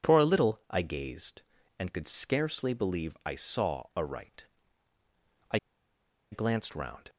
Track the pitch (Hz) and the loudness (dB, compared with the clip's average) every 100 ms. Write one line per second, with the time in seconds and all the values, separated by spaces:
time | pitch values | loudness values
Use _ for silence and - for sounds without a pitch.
0 | - 160 151 185 117 107 _ 95 82 73 | 8 8 8 6 4 2 _ -2 -2 -4
1 | 67 60 - - _ _ _ - 92 90 | -6 -8 -14 -16 _ _ _ -8 -6 -4
2 | 76 - - 135 156 - 127 120 95 90 | -4 -2 0 0 0 -2 -4 0 0 0
3 | 80 - 78 69 - - 95 67 - - | -4 -6 -8 -4 -4 0 0 -2 -6 -4
4 | 76 65 - - - _ _ _ _ _ | -4 -6 -12 -20 -20 _ _ _ _ _
5 | _ _ _ _ _ 110 _ _ _ _ | _ _ _ _ _ -4 _ _ _ _
6 | _ _ _ 104 110 113 - 76 65 - | _ _ _ -2 0 0 -2 -6 -8 -10
7 | - | -20